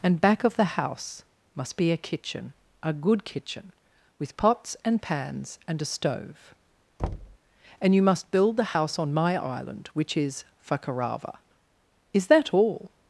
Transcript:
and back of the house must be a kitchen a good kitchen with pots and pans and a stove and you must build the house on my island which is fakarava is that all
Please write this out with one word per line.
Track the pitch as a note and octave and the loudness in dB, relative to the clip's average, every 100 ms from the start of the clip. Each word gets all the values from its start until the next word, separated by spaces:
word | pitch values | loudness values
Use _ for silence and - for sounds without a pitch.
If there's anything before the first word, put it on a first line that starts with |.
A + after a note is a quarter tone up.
and | F3+ E3+ | 4 6
back | G3 G#3+ | 4 6
of | A#3 | 2
the | - G3 | 2 0
house | - C#3 - - - _ _ _ | 0 -4 -6 -12 -16 _ _ _
must | - B2+ - | -10 -8 0
be | E3+ | 0
a | E3 | 0
kitchen | - D#3+ - - B2+ - _ _ | -4 -8 -8 -10 -12 -16 _ _
a | D#3+ | -6
good | D3+ E3 A3 | -2 0 0
kitchen | - - - - F#3 _ _ _ _ _ | -2 -12 -10 -14 -16 _ _ _ _ _
with | D3 - | -10 2
pots | G#3+ A#3+ - - | 2 2 -6 -8
and | A3+ A3+ | -2 -2
pans | - D3 C3+ C3+ C#3 - - | -2 -6 -4 -10 -12 -14 -8
and | D#3+ | -6
a | D3+ | -4
stove | - D3+ B2+ - - - _ _ _ _ _ - - - - _ _ - - | -2 -2 -4 -10 -18 -20 _ _ _ _ _ -6 -6 -14 -20 _ _ -20 -2
and | F#3+ | 2
you | F#3+ | 4
must | F#3+ F3 - | 4 2 0
build | F#3+ G#3 A3+ | 2 2 2
the | A3 | 0
house | D#3+ D#3 - | 0 0 -2
on | D3+ | 0
my | D3+ E3+ F#3 | 2 0 0
island | C3 B2 B2 - - | -4 -8 -10 -12 -8
which | - D3+ D#3+ | -6 -2 -2
is | C#3+ C#3 - _ | -2 -6 -18 _
fakarava | - C#3+ - B2+ A#2+ A#2 - - _ _ _ _ _ _ _ | -4 -4 -2 -4 -4 -6 -10 -16 _ _ _ _ _ _ _
is | G3+ F#3 | -2 6
that | G#3 - | 6 6
all | F3+ A3 - - _ | 2 2 0 -12 _